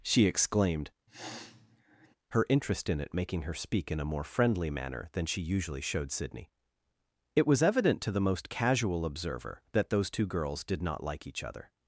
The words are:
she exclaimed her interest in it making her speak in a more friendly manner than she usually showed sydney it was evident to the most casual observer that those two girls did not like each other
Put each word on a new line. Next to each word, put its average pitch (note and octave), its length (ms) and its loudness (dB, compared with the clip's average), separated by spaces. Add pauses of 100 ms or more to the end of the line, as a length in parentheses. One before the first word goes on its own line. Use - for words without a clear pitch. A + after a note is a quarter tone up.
she - 240 6
exclaimed F2 640 2 (1400)
her A2+ 180 4
interest C3+ 400 2
in D2+ 120 0
it - 120 -6
making F2 300 -2
her D#2+ 100 -6
speak - 380 -4
in D#2 80 -2
a D2 60 -2
more D2 180 -2
friendly F#2+ 460 2
manner C2 440 -6
than F2 120 -2
she - 160 -4
usually E2 400 -2
showed D2 300 -4
sydney - 400 -8 (840)
it D#3 120 6
was C#3+ 160 6
evident G3 380 4
to A2 100 -2
the G2 100 2
most F#2+ 280 0
casual A2+ 560 2
observer D2 580 -6 (100)
that G#2 160 2
those G2+ 220 2
two G#2+ 160 0
girls D2+ 360 -2
did F2 200 -4
not E2 200 -2
like D2 220 -6
each - 180 -10
other - 280 -12 (160)